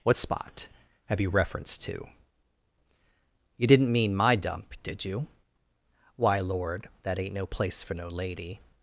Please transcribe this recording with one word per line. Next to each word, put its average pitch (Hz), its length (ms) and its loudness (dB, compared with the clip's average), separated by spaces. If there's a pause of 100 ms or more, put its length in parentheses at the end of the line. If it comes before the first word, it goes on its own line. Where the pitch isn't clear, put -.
What 123 140 4
spot - 540 -2 (380)
have 101 120 -2
you 98 100 0
reference - 500 0
to? - 280 -8 (1500)
You 120 100 2
didn't 131 240 8
mean 113 240 2
my 113 220 4
'Dump,' 90 440 -6
did - 220 -10
you? 104 240 -6 (880)
Why, 101 240 2
Lord, 92 500 -4 (140)
that 92 160 -2
ain't 95 140 -4
no 98 120 -4
place - 380 -2
for - 120 -8
no 87 120 -8
lady.... 87 540 -8 (220)